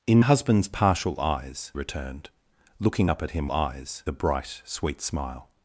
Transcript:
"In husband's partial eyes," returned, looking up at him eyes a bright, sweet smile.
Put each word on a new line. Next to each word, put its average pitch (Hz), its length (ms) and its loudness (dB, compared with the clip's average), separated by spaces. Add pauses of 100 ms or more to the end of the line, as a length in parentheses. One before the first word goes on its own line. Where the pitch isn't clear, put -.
"In 113 120 8
husband's 117 500 4
partial 90 520 0
eyes," 69 520 -4
returned, 69 580 -10 (480)
looking 90 320 2
up 82 140 0
at - 100 -6
him 76 200 -2
eyes 69 560 -4
a 76 40 -2
bright, 69 540 -2
sweet - 360 -6
smile. 64 480 -8 (140)